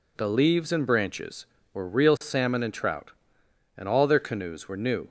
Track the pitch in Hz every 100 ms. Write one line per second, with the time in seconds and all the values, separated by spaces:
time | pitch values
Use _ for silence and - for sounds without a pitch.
0 | _ - 104 113 156 170 160 165 127 117
1 | 98 - - - - _ _ 98 92 110
2 | 151 147 - 135 127 123 117 - 101 73
3 | - _ _ _ _ _ _ - 95 123
4 | 143 147 - 110 90 82 - 98 120 107
5 | -